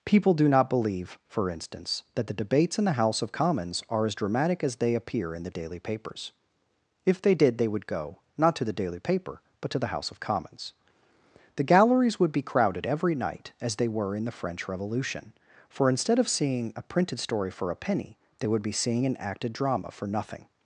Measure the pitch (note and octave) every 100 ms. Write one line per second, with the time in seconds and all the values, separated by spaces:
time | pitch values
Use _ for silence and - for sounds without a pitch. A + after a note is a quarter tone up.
0 | - G#3 F#3+ D#3 D3+ C3+ C3 B2+ A2 F#2
1 | F2+ - _ - F#2 E2 - E2+ E2+ -
2 | _ - A2 G#2 G#2 C#3 E3+ - G3+ B2
3 | A2 A2 A2+ - E3 C3+ F2 E2+ - A2+
4 | A2 - G2+ A#2 D#3+ F3+ C#3+ A#2 A#2+ A#2
5 | - B2 E2+ E2 F2+ F2 D#2+ E2+ - A2
6 | - - - _ _ _ _ _ _ _
7 | - F3+ G#3 E3 C#3+ A#2 A2+ G#2 - F2+
8 | D2+ - _ - D#3+ - A2 G2 F2+ F2
9 | - F#3 A2+ - _ _ B2+ C3+ A#2 E2
10 | - - - G2 D2+ - - _ _ _
11 | _ _ _ _ _ - C3+ F3 A3+ B3+
12 | A#3+ - E3+ D3 - C3 G#2+ F2+ G2 D3+
13 | F3+ D3 F2+ D2+ - _ B2 - A#2+ A2
14 | G2 G#2 A2+ - F2+ F2 - F#2 G2+ A#2
15 | C3+ D#2 G#2+ _ _ - _ - C3+ C3
16 | - A#3+ A#3 - C#3+ B2+ A2+ - - F3+
17 | F3+ B2 - A2 F#2+ - F#2 E2+ - F3
18 | - - _ _ A2 A2 G#2 G#2 B2 A#2
19 | C3+ B2+ G2+ F#2+ A#2+ A2+ C3+ B2 - -
20 | G#2 G#2 G2 - - _